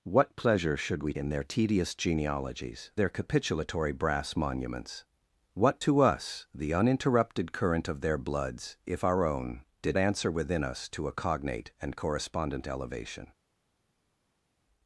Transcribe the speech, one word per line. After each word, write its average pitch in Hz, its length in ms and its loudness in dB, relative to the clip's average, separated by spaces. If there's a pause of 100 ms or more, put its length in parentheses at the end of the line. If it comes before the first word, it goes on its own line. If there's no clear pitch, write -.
what 110 320 4
pleasure 85 400 4
should 73 280 -4
we 73 140 0
in 71 120 -2
their 71 140 0
tedious 95 500 2
genealogies, 71 1000 -2
their 98 160 2
capitulatory 80 840 -2
brass 71 440 -2
monuments? 64 680 -4 (500)
What 120 280 2
to 143 200 4
us - 540 2
the 73 200 -2
uninterrupted 117 800 2
current 82 360 2
of 73 140 -4
their 78 160 0
bloods, 67 580 -4 (100)
if - 180 -4
our 92 200 4
own 62 380 -2 (200)
did 78 160 2
answer 98 340 2
within 80 320 0
us 65 260 -6
to 76 180 -6
a 67 40 -2
cognate 69 600 -4 (100)
and 71 160 -6
correspondent 73 680 -4
elevation? 62 600 -8 (1600)